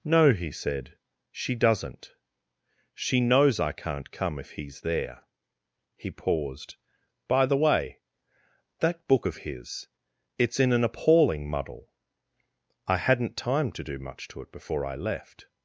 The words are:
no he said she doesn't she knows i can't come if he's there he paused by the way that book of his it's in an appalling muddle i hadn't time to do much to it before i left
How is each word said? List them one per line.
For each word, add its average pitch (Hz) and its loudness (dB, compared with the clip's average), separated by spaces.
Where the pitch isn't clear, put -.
no 156 6
he 85 -2
said 69 -4
she - -6
doesn't 113 0
she - -2
knows 127 4
i 78 0
can't 71 -6
come 80 -4
if - -12
he's 71 -10
there 69 -4
he 95 -6
paused 76 -4
by 131 2
the 139 2
way 123 0
that 170 -2
book 131 4
of 87 -2
his - -10
it's 120 0
in 127 4
an 120 2
appalling 113 2
muddle 69 -6
i 92 0
hadn't 123 0
time 131 -2
to - -8
do 71 -6
much 67 -12
to 67 -10
it - -14
before 73 -6
i 67 -6
left 87 -8